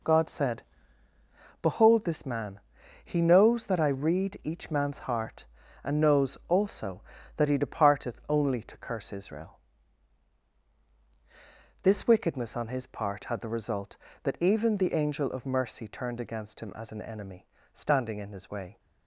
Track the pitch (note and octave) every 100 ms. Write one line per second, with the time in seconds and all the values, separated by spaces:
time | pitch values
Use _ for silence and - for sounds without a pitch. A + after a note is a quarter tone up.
0 | - D#3+ D#3+ - C3+ A2+ _ _ _ _
1 | _ _ _ _ - _ D#3+ - A3+ A3+
2 | E3+ C3 C3+ A#2 G#2+ G2 _ _ - -
3 | - E3+ E3+ F3+ G#3+ A#3 - F3 D3+ C3+
4 | D#3 F3+ G3 - D3+ E3 - D3+ C#3+ C#3
5 | - A#2 A2+ - - - - - - D3+
6 | D3+ C#3+ C3+ - - F#3 G#3 - G2+ F#2
7 | - - - - D3 C#3+ C#3 - D3 C#3+
8 | B2+ - - D3+ C#3+ B2 - - - A2+
9 | - G2 - D2 E2+ - _ _ _ _
10 | _ _ _ _ _ _ _ _ _ _
11 | _ _ _ - - - - _ F#3 G3+
12 | - A3 E3+ C3+ A#2 B2 A2+ B2+ - -
13 | G#2 G2 - A2+ A2+ A2+ G#2+ G#2 G2 -
14 | - - - - F3+ G#3+ A3+ G#3 F#3 D#3
15 | D3+ C#3+ C#3 C3 C3 C3 B2 - A2 -
16 | B2 A#2+ A#2 A2+ G#2+ - G#2+ - A2+ A2
17 | - G#2+ G2 F#2 _ _ _ - - C#3+
18 | A2+ G#2 G2+ G2+ - G2+ F#2 G#2+ _ _